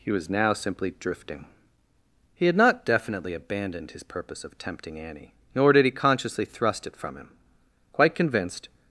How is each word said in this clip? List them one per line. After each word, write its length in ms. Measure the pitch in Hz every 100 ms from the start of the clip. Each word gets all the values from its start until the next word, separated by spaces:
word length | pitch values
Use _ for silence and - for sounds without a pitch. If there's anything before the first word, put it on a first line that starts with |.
He 100 | -
was 200 | 101 80
now 220 | 101 107
simply 400 | 104 101 92 92 -
drifting. 460 | 92 85 - 73 73 _ _ _ _ _ _ _ _
He 140 | _ 175
had 100 | 175
not 280 | 240 240
definitely 500 | - 113 - 101 85
abandoned 560 | 82 - 101 98 85 78
his 100 | -
purpose 420 | - 90 - -
of 140 | 78 _
tempting 420 | - 82 - 78
Annie, 360 | 80 73 - _ _
nor 200 | 127 143
did 120 | 143
he 60 | 131
consciously 540 | - 139 131 113 -
thrust 420 | 107 - 113 - -
it 100 | -
from 200 | 76 69
him. 120 | - _ _ _ _ _ _
Quite 220 | - 156
convinced 540 | - 170 117 87 - - _ _